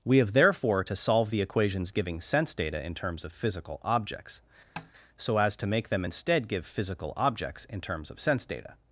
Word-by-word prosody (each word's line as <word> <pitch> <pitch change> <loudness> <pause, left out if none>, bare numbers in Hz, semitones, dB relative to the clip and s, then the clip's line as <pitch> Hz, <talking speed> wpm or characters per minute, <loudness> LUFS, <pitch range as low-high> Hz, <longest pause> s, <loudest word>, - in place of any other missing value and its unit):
We 130 +3 +5
have 115 -7 +5
therefore 125 - +5
to 100 +2 -5
solve 110 +2 +3
the 110 -3 +1
equations 95 -2 0
giving 90 -6 -3
sense 150 - +2
data 75 -1 -3
in 85 0 -8
terms 85 -2 -6
of - - -11
physical - - -5
objects, 110 -3 -2 0.8
so 110 - 0
as 105 -1 +4
to - - -5
make 110 +2 -1
them 95 -2 -1
instead 130 - +1
give 95 -7 -4
physical 95 -4 -5
objects - - -1
in 95 - -9
terms 85 -4 -6
of - - -15
sense - - +2
data. - - -10
100 Hz, 195 wpm, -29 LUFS, 90-115 Hz, 0.8 s, We